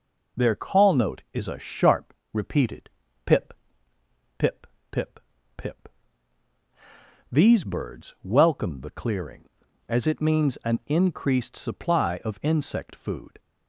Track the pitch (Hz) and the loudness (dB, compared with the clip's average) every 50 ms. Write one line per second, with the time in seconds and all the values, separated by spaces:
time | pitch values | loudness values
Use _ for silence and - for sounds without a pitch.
0 | _ _ _ _ _ _ _ 120 123 117 104 - - - - 190 208 202 165 131 | _ _ _ _ _ _ _ 0 2 2 2 0 -6 0 4 4 4 6 4 2
1 | 107 80 65 - _ _ - 123 110 104 71 - - - - - - 160 107 - | 0 0 -4 -8 _ _ -8 -6 -6 -6 -8 -10 -12 -14 -4 2 4 4 4 2
2 | - _ _ _ _ _ - 107 101 _ - 147 131 107 - - _ - _ _ | -4 _ _ _ _ _ -6 -6 -4 _ 0 0 0 0 -4 -12 _ -20 _ _
3 | _ _ _ _ _ - 156 - - _ - _ _ _ _ _ _ _ _ _ | _ _ _ _ _ 2 2 2 2 _ -20 _ _ _ _ _ _ _ _ _
4 | _ _ _ _ _ _ _ _ 156 - - _ - - _ _ _ _ - - | _ _ _ _ _ _ _ _ -2 -2 -2 _ -20 -20 _ _ _ _ -6 -6
5 | - _ _ - _ _ _ _ _ _ _ - - - - _ _ - _ _ | -6 _ _ -20 _ _ _ _ _ _ _ -10 -10 -10 -10 _ _ -20 _ _
6 | _ _ _ _ _ _ _ _ _ _ _ _ _ _ _ _ - - - - | _ _ _ _ _ _ _ _ _ _ _ _ _ _ _ _ -20 -20 -20 -20
7 | - - _ _ _ _ 120 135 190 226 240 208 151 98 87 80 65 60 62 - | -20 -20 _ _ _ _ 2 4 6 6 6 4 2 -2 -4 -6 -6 -8 -12 -16
8 | - - - _ - 92 104 135 160 170 151 - 117 90 73 67 65 76 _ - | -18 -20 -20 _ -8 0 4 4 4 4 2 -2 -4 -6 -4 -6 -10 -12 _ -6
9 | - 120 107 95 82 71 55 50 - _ _ _ _ _ _ _ _ - 117 120 | -4 -4 -4 -4 -6 -8 -12 -18 -20 _ _ _ _ _ _ _ _ -2 -2 0
10 | 117 151 151 - 151 156 156 156 151 143 123 - - 127 113 - _ - 147 170 | 0 0 -2 0 0 0 2 2 0 0 -2 -2 -2 -2 -2 -2 _ -2 0 2
11 | 185 185 - - - 143 131 127 117 - - - - 120 107 _ - - 170 156 | 2 0 -2 -2 -2 0 0 0 -2 -4 -14 -8 -8 -8 -8 _ -2 0 0 2
12 | 113 87 90 92 - 113 104 - - 147 160 156 - - - 82 - - - _ | 0 0 -4 -4 -6 -8 -6 -4 -2 0 0 0 -2 -4 -8 -8 -8 -10 -20 _
13 | _ 107 90 67 58 - _ - _ _ _ _ _ | _ -6 -6 -6 -8 -16 _ -20 _ _ _ _ _